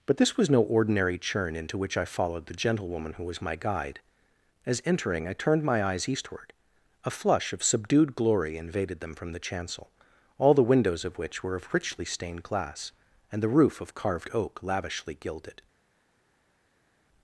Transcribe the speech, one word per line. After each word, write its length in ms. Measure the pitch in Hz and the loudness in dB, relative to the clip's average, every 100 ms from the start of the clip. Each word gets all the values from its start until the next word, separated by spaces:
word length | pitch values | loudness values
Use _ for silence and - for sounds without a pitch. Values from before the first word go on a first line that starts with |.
But 120 | - 139 | 0 4
this 180 | 247 | 4
was 140 | - 196 | 4 6
no 120 | 131 | 6
ordinary 560 | 104 110 110 104 90 90 | 6 4 4 4 2 0
churn 380 | - 107 87 | -4 -2 -2
into 220 | 80 80 98 | -4 -6 -4
which 200 | 95 - | -2 -2
I 80 | |
followed 420 | 87 - 87 85 80 | -2 -2 -2 -2 -10
the 60 | |
gentlewoman 600 | 87 117 110 92 85 78 | -2 0 0 -4 -6 -8
who 100 | 78 | -8
was 180 | 87 85 | -8 -6
my 140 | 87 | -6
guide. 440 | 82 113 92 71 - _ _ _ _ _ _ | -4 -4 -4 -6 -12 _ _ _ _ _ _
As 160 | - 123 | -4 -2
entering 420 | 160 180 104 82 85 | 0 0 0 -2 -4
I 60 | |
turned 300 | 98 - 156 | -2 2 2
my 200 | 151 117 | 2 2
eyes 260 | 98 92 - | 0 -2 -2
eastward, 440 | 131 - 92 - _ _ _ _ _ | -4 -6 -14 -16 _ _ _ _ _
a 80 | 127 | -8
flush 420 | - 208 120 - | -2 2 2 2
of 100 | 95 | -2
subdued 520 | - 117 104 143 156 | 0 0 4 4 4
glory 420 | 123 113 104 78 80 | 2 2 2 0 -6
invaded 420 | 85 98 95 85 | -4 -2 -2 -4
them 140 | 82 | -10
from 180 | 76 87 | -10 -8
the 80 | 82 | -8
chancel, 520 | - 92 85 - - _ _ _ _ - | -8 -8 -8 -12 -14 _ _ _ _ 4
all 160 | 135 | 6
the 100 | 139 | 6
windows 420 | 117 131 95 85 | 6 4 4 -2
of 120 | 92 - | -6 -6
which 280 | 80 - | -8 -6
were 120 | 95 92 | -6 -6
of 180 | - | -4
richly 320 | 175 - - 87 | -4 -4 -8 -8
stained 380 | - 87 85 | -8 -8 -10
glass, 480 | - 101 78 - - _ _ _ _ | -6 -6 -6 -10 -14 _ _ _ _
and 120 | 107 | -2
the 60 | 110 | 2
roof 320 | 139 135 - | 6 6 2
of 120 | 90 | -12
carved 360 | - 104 85 - | -4 -2 -2 -2
oak 300 | 117 90 - | -4 -4 -6
lavishly 520 | 92 95 87 - - 76 | -4 -4 -4 -8 -10 -10
gilded. 460 | 92 80 - - _ _ _ _ _ _ _ _ _ _ _ _ _ _ _ _ | -8 -8 -12 -20 _ _ _ _ _ _ _ _ _ _ _ _ _ _ _ _